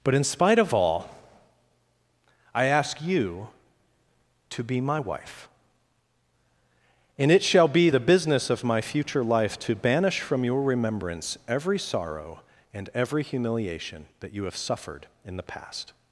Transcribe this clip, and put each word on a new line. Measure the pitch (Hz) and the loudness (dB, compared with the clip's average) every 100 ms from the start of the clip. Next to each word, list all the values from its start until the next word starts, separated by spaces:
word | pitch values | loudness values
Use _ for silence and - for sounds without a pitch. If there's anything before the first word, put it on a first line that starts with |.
But, | - | 2
in | 135 | 2
spite | 139 - 180 226 | 0 2 4 4
of | 190 | 4
all, | 110 87 85 - - - - _ _ _ _ _ _ _ _ _ _ _ | 2 2 0 -6 -20 -20 -20 _ _ _ _ _ _ _ _ _ _ _
I | 117 | 0
ask | 131 147 143 - | 2 2 0 -6
you | 160 185 98 87 107 _ _ _ _ _ _ _ _ _ _ | -2 0 0 -6 -14 _ _ _ _ _ _ _ _ _ _
to | - | -10
be | 117 127 | -4 -2
my | 135 151 | -2 -2
wife; | 104 71 - - - _ _ _ _ _ _ _ _ _ _ _ _ _ _ _ _ - | -4 -8 -10 -20 -20 _ _ _ _ _ _ _ _ _ _ _ _ _ _ _ _ 0
and | 139 | 4
it | 185 | 6
shall | - 190 160 | 6 6 6
be | 160 170 | 6 6
the | 135 | 4
business | 117 185 156 135 - | 4 4 4 0 2
of | 120 | 0
my | 123 113 | 2 0
future | - 147 143 143 | 0 -4 -2 -2
life | 113 113 107 - | 2 2 2 -2
to | - | -4
banish | 107 120 131 185 - | 0 2 2 2 -2
from | - 131 | -2 -2
your | 123 131 | 0 0
remembrance | 139 123 113 107 90 85 - - - | 0 0 0 -2 -6 -6 -8 -10 -4
every | 127 170 202 | -4 0 -2
sorrow | - 110 82 78 78 80 _ _ _ | -2 -4 -4 -8 -10 -16 _ _ _
and | 104 95 | -12 -6
every | 120 123 151 | -4 -2 -2
humiliation | 143 131 117 117 101 80 - 80 76 _ | -2 -4 -2 -2 -4 -6 -10 -14 -20 _
that | - | -12
you | 101 | -8
have | 95 - | -6 -8
suffered | - 120 - 71 - _ 104 | -6 -6 -8 -16 -18 _ -12
in | 92 | -12
the | |
past. | - - - - - _ _ | -10 -14 -14 -14 -16 _ _